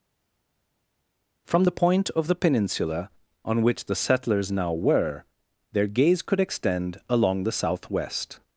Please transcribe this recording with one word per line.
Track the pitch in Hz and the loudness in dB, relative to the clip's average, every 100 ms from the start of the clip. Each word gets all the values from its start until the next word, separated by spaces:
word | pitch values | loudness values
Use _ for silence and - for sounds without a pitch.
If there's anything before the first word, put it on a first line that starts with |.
| _ _ _ _ _ _ _ _ _ _ _ _ _ _ - | _ _ _ _ _ _ _ _ _ _ _ _ _ _ 0
From | 170 | 2
the | 185 | 2
point | 180 175 185 190 160 | 2 2 2 0 -2
of | 156 | -2
the | 175 | 0
peninsula | 170 127 101 - 82 78 95 _ _ _ | 2 2 0 -2 -2 -2 -6 _ _ _
on | 110 113 | -2 2
which | 113 120 - | 2 0 -4
the | 98 | -4
settlers | - 127 123 101 98 | 0 0 2 0 0
now | 98 87 | -2 -2
were | 82 110 143 82 73 _ _ _ _ _ | 0 0 0 0 -6 _ _ _ _ _
their | 104 104 | -2 0
gaze | 104 156 180 | 2 2 2
could | - 190 | 0 -2
extend | 190 - 104 90 90 87 - | -2 -2 -2 -2 -4 -8 -2
along | 120 101 95 | 2 2 0
the | 98 | -2
southwest. | - - - - 95 76 - - - _ | -2 -2 -4 -4 -4 -4 -8 -10 -16 _